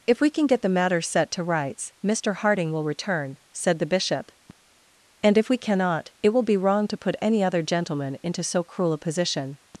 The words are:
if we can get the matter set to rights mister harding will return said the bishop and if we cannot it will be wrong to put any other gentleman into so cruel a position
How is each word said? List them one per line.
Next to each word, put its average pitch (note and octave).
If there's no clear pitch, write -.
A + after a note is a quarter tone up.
if A#3+
we D4
can D4+
get A#3+
the G3
matter F3+
set E3
to F3+
rights D#3+
mister G#3
harding F#3+
will D#3
return D3
said -
the E3+
bishop D#3+
and G#3
if A3
we B3+
cannot F#3
it G#3
will A#3+
be G#3
wrong G3
to G#3
put F3
any G#3+
other F3+
gentleman D3+
into E3+
so F3
cruel E3+
a D#3
position D3+